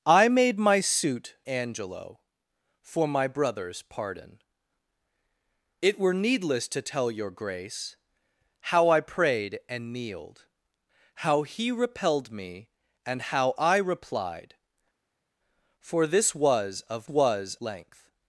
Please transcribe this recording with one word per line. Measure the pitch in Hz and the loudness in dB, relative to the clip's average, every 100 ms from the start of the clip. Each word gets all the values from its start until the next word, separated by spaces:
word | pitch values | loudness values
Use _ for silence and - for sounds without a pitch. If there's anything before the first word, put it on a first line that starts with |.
I | - 175 226 | 8 8 8
made | 254 254 208 | 6 4 4
my | 208 202 | 4 4
suit | 190 - 160 123 - _ - | 2 0 0 -2 -8 _ -6
Angelo | 127 120 110 95 90 90 107 _ _ _ _ _ _ | -6 -4 -8 -10 -10 -14 -18 _ _ _ _ _ _
for | - 165 151 | -8 -2 0
my | 143 135 | 0 -2
brother's | 135 139 104 90 87 | 0 -2 -2 -10 -12
pardon. | - - 104 85 - 90 _ _ _ _ _ _ _ _ _ _ _ _ _ _ | -12 -8 -8 -8 -16 -20 _ _ _ _ _ _ _ _ _ _ _ _ _ _
It | 185 208 | 0 2
were | 190 | 2
needless | 185 214 254 175 123 - | 2 2 0 0 -2 -2
to | 143 | -6
tell | - 147 123 | -4 -2 -2
your | 107 101 | -2 -8
Grace | 90 104 92 98 - - - _ _ _ _ _ _ | -6 -8 -8 -10 -12 -14 -16 _ _ _ _ _ _
how | - 175 170 | 0 2 4
I | 160 | 4
prayed | 156 - 160 117 101 104 - | 0 0 0 0 -4 -8 -10
and | 120 117 | -10 -8
kneeled, | 123 117 90 82 - _ _ _ _ _ _ _ | -10 -10 -10 -14 -20 _ _ _ _ _ _ _
how | - 165 147 | -6 0 0
he | 147 - 233 | 0 -4 -4
repelled | 233 240 - 180 147 117 | -2 -4 0 0 0 -2
me, | 110 92 90 113 _ _ _ - | -12 -12 -14 -18 _ _ _ -8
and | 127 | -8
how | - 143 131 - | -4 0 0 2
I | 160 196 | 2 2
replied; | 185 175 - 120 90 82 85 _ _ _ _ _ _ _ _ _ _ _ _ _ | 0 -6 -6 -6 -6 -10 -16 _ _ _ _ _ _ _ _ _ _ _ _ _
for | - 170 160 | -4 0 2
this | 185 220 | 2 2
was | 147 147 120 101 92 | 2 2 2 0 -10
of | - 113 110 | -10 -10 -2
was | 147 135 104 95 - | 2 2 2 -6 -10
length. | 113 95 85 - _ _ | -10 -10 -18 -20 _ _